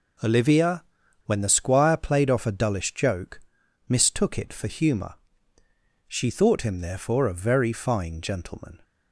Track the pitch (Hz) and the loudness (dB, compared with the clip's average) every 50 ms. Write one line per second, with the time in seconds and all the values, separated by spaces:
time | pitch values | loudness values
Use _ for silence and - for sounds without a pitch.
0 | _ _ _ _ - 113 113 120 117 143 151 156 165 170 180 170 _ _ _ _ | _ _ _ _ 0 2 2 4 4 6 4 4 4 2 -2 -4 _ _ _ _
1 | _ _ _ _ _ - 104 101 101 98 - - - - 127 135 147 160 165 156 | _ _ _ _ _ -2 -2 0 2 0 0 0 2 4 4 6 6 4 4 0
2 | - - 147 143 143 135 127 110 - 120 101 92 117 107 101 92 - - _ - | 0 0 2 2 4 4 2 0 0 -4 -2 0 0 0 0 -2 -4 -6 _ 0
3 | - 131 101 90 92 _ - - - _ _ _ _ _ _ _ _ - 123 123 | 0 0 0 -2 -6 _ -16 -20 -20 _ _ _ _ _ _ _ _ -2 2 2
4 | - - - - 202 208 - - - - - - - 104 - - 160 156 135 98 | 2 2 2 0 -2 0 0 -6 -8 -8 -10 -10 -8 -8 -4 -2 0 0 0 -2
5 | 90 87 - _ _ _ _ _ _ _ _ _ _ _ _ _ _ _ _ _ | -6 -8 -14 _ _ _ _ _ _ _ _ _ _ _ _ _ _ _ _ _
6 | _ _ - - - 120 - - 190 233 202 - - 110 92 87 87 85 92 95 | _ _ -6 -4 -4 -4 0 2 4 4 4 2 -2 -6 -4 -4 -6 -8 -8 -8
7 | - - 117 135 139 104 87 85 95 117 127 135 123 117 113 - - 131 120 101 | -4 -2 0 0 0 -2 -2 -2 0 0 2 2 2 0 -2 -4 -2 -2 -2 -2
8 | 87 82 82 82 80 - 98 90 85 - - - - 87 87 - _ _ _ _ | -2 -6 -8 -8 -6 -6 -6 -6 -8 -12 -14 -14 -14 -18 -20 -20 _ _ _ _
9 | _ _ | _ _